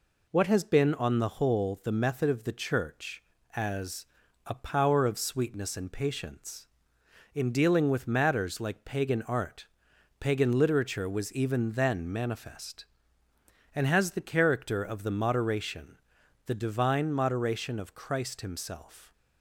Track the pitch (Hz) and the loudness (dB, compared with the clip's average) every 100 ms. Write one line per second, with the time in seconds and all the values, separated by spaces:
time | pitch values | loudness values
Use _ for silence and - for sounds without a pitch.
0 | _ _ _ 165 185 208 - 151 143 151 | _ _ _ 0 4 2 6 4 6 2
1 | 120 120 110 - 139 110 98 98 117 110 | 2 2 0 0 2 2 0 -2 -2 0
2 | 123 127 151 120 117 113 - 131 78 _ | 0 0 -2 0 -4 -8 -2 -2 -2 _
3 | - - _ _ _ - 107 98 92 - | -16 -16 _ _ _ -4 -2 -4 -6 -10
4 | - _ _ _ - 123 - 143 139 143 | -16 _ _ _ -12 -12 -2 2 4 4
5 | 127 107 - 131 117 101 98 - 92 - | 2 0 -4 -2 -2 -4 -6 -6 -8 -4
6 | 143 135 78 69 - - - _ _ _ | -4 -4 -10 -12 -16 -16 -20 _ _ _
7 | _ - _ 147 127 123 165 175 147 131 | _ -20 _ -4 0 4 4 6 4 2
8 | - 123 151 127 92 - 110 101 - 139 | 0 2 2 2 -2 -4 -6 -6 -8 -4
9 | 135 117 - 123 92 - - _ _ _ | 0 0 0 -2 -4 -10 -20 _ _ _
10 | _ _ 139 139 127 123 156 151 127 - | _ _ -2 2 4 4 4 4 0 -4
11 | 95 101 98 131 131 131 113 113 131 98 | -2 -2 -4 -2 0 0 0 0 0 0
12 | 85 104 120 117 - - - - - _ | -4 -4 -4 -6 -10 -14 -16 -16 -20 _
13 | _ _ _ _ _ _ _ 147 139 180 | _ _ _ _ _ _ _ -2 2 2
14 | 185 175 - 160 165 131 - 104 101 110 | 2 -4 -2 4 4 2 -2 -4 -2 -4
15 | 104 101 113 123 113 107 - 85 76 - | -2 0 2 2 0 -2 -4 -10 -16 -20
16 | _ _ _ _ - 113 113 107 127 139 | _ _ _ _ -6 -4 -2 0 2 2
17 | 156 139 131 123 120 110 - 117 95 - | 0 0 0 2 0 -2 -4 -6 -8 -14
18 | - 135 123 - 98 85 - 87 - - | -6 -4 -4 -8 -8 -8 -10 -12 -14 -20
19 | - _ _ _ | -20 _ _ _